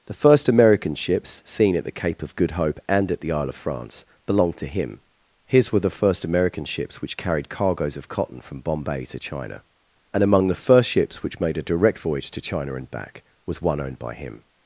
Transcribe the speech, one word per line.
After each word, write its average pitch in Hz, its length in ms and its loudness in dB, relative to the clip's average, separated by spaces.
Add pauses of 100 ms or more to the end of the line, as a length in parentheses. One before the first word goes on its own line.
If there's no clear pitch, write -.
The - 100 -10
first 147 320 6
American 110 460 6
ships, - 500 -4
seen 101 300 2
at 80 80 -2
the - 80 -8
Cape - 320 -4
of 73 120 -10
Good 85 160 2
Hope 80 360 -2
and 98 240 2
at - 100 -4
the 80 100 -4
Isle 76 180 -2
of 67 60 -10
France, 60 480 -8 (220)
belonged 92 320 2
to - 80 -8
him. 69 360 -6 (440)
His 131 260 4
were 104 80 2
the 90 120 0
first 95 340 0
American 85 400 0
ships - 380 -8
which - 140 -10
carried 78 320 -4
cargoes 82 480 -2
of 69 100 -14
cotton - 340 -6
from 67 200 -14
Bombay 73 440 -4
to 62 140 -12
China; 55 420 -10 (500)
and 98 120 4
among 98 240 6
the 90 160 -2
first 127 260 6
ships - 320 0
which - 180 -6
made 80 160 -2
a 76 80 -4
direct 87 360 2
voyage 73 320 -4
to - 100 -10
China 69 320 -6
and 65 160 -10
back, - 340 -14 (220)
was 87 160 -6
one 78 180 0
owned 65 200 -8
by 60 160 -10
him. 60 280 -14 (220)